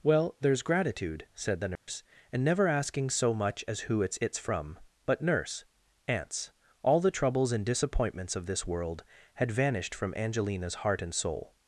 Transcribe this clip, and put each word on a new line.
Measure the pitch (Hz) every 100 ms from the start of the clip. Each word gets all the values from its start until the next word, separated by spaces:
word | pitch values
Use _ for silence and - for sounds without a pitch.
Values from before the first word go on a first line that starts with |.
"Well, | 143 156 170 -
there's | 139 131
gratitude," | - 170 160 - 85 78 -
said | - - 90
the | 98
nurse, | 90 - - _ - _
"and | 127
never | 139 180 190
asking | 143 139 143 135
so | - 120
much | 110 101 - -
as | 107
who | - 110
it's | 95 -
it's | 117 -
from." | - 92 73 82 - _
But | - 131
nurse, | 160 135 - - - _ _ _ -
aunts, | 113 71 - - _ _ _
all | - 160
the | 185
troubles | - 135 131 131
and | 117
disappointments | 104 123 143 - 113 90 92 98
of | 87
this | 95
world | - 85 85 82 - - -
had | - 120
vanished | 107 139 110 - -
from | 98
Angelina's | - 110 113 104 95 90 -
heart | 107 98
and | 85
soul. | - 90 76 - _